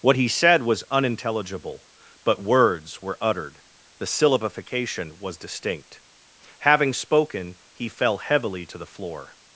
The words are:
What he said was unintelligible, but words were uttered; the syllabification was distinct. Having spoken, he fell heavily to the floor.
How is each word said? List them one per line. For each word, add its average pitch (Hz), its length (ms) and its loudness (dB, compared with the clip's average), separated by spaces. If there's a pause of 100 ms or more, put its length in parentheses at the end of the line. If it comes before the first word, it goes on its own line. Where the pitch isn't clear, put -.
What 131 140 4
he 123 120 2
said 170 360 4
was 113 260 0
unintelligible, 107 960 -4 (380)
but 104 180 2
words 98 600 2
were 95 200 -8
uttered; 90 400 -2 (380)
the 104 60 -6
syllabification 110 1120 -2
was 95 180 -8
distinct. - 640 -10 (580)
Having 147 340 4
spoken, 104 640 0 (160)
he 120 160 -10
fell 110 300 -2
heavily 101 480 -2
to - 140 -16
the 82 80 -10
floor. 82 500 -12 (180)